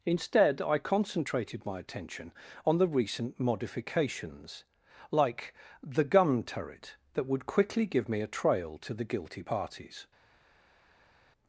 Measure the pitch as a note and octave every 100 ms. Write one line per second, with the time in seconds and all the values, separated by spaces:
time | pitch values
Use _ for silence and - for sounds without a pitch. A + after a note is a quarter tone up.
0 | - F3 - A#3 F3 C3+ - D3+ - G3
1 | G#3 F3+ C#3 - - G#2 G#2 F#2 - -
2 | E2 - E2 - - - - E3+ F#3 C#3
3 | G#2+ - A#2+ - B2 G#2+ A2+ - - E3+
4 | C#3 - E2 C#2+ D#2 - _ _ _ -
5 | - D3+ C3 - - - - - D#3 C3
6 | C#3+ F#3+ F3 A#2+ - - D2+ C#2+ - -
7 | _ - C3+ C3+ - - G3+ A3+ A3 C3
8 | G#2+ G#2+ G#2+ - E3 G#2+ E2 D#2 - A2
9 | A2+ G#2+ D#2 G2 F2 A2 F2 - - -
10 | - _ _ _ _ _ _ _ _ _
11 | _ _ _ _